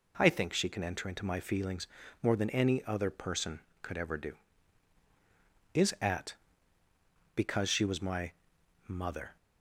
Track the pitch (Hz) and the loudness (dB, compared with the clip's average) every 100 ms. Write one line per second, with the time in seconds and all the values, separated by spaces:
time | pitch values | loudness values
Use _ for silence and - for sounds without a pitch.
0 | _ - 196 - 87 - 90 - 87 87 | _ 6 6 6 -2 0 -2 -2 -4 -4
1 | 98 90 98 90 - 98 95 90 - - | -6 -4 -2 -2 0 -2 0 -4 -8 -14
2 | - - 120 113 107 127 127 127 - 107 | -20 0 2 4 2 4 4 2 0 -2
3 | 98 - - 85 90 76 _ _ - 85 | -2 -2 -6 -4 -4 -8 _ _ -10 -6
4 | 82 78 76 73 _ _ _ _ _ _ | -4 -4 -6 -10 _ _ _ _ _ _
5 | _ _ _ _ _ _ _ - 196 - | _ _ _ _ _ _ _ 2 2 4
6 | 101 90 - - _ _ _ _ _ _ | 0 0 -6 -16 _ _ _ _ _ _
7 | _ _ _ - 104 107 98 - 101 92 | _ _ _ -2 0 0 0 2 2 0
8 | 95 90 87 _ _ _ _ _ - 90 | -2 -2 -4 _ _ _ _ _ -10 -4
9 | 87 76 - - _ _ | -4 -4 -10 -16 _ _